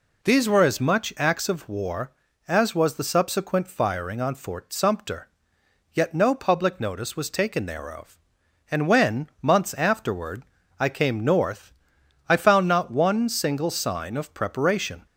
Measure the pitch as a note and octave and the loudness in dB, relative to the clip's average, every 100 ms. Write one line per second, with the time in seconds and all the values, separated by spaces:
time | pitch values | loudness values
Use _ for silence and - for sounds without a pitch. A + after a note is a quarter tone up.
0 | _ _ - C4+ A3+ G3+ D#3 - C3 G#3 | _ _ 2 2 4 4 4 2 0 0
1 | - - D3 E3+ - E3+ - G2+ F#2+ F2 | -2 -2 -2 0 -4 -6 -6 -6 -4 -4
2 | C3 _ _ _ - F3+ A3 E3+ D#3+ - | -8 _ _ _ 0 0 2 2 0 0
3 | D3 E3+ F#3 - F#3+ F#3 F#3 - A2 F2+ | 0 0 0 -4 -2 -4 -4 -2 -2 0
4 | F2 A2 C3 C3 - E2+ _ - G3 G#3+ | -6 -4 -4 -6 -8 -10 _ -2 0 0
5 | - E2 - _ _ _ _ _ _ - | -6 -12 -12 _ _ _ _ _ _ -2
6 | E3 D#3 A3 C4+ - F3 F#3 - G#2+ F#2 | -2 2 2 2 0 2 0 -2 -6 -6
7 | A2+ - D3 - G#3+ D#3 F#2 D#2 D2 D#2+ | -8 -8 -6 -4 -4 -4 -6 -8 -10 -14
8 | - _ _ _ _ _ _ D3+ D3+ B3 | -18 _ _ _ _ _ _ -2 4 4
9 | E3 A2+ D3+ _ C3+ F#3+ F#3 - E3+ A3 | 4 0 -6 _ 2 2 2 -2 -2 0
10 | - F#2 E2 G#2 - _ _ _ C3+ - | -4 -4 -6 -10 -14 _ _ _ -4 2
11 | C#3+ A2+ A#2 F3+ F2+ G#2 - _ _ _ | 0 0 0 2 0 -4 -18 _ _ _
12 | _ _ - E3 G#3+ G3 F#3 F3 E3+ B2 | _ _ 0 4 6 6 4 0 0 0
13 | F3 G#3+ A#3 - D3+ C#3+ E3 - - F2 | 2 2 -2 -2 -2 -2 -2 -2 -4 -4
14 | E2 B2 D3+ - G2+ - D#3 G#3 - F2 | -4 -6 -8 -4 -4 0 0 0 -4 -10
15 | _ | _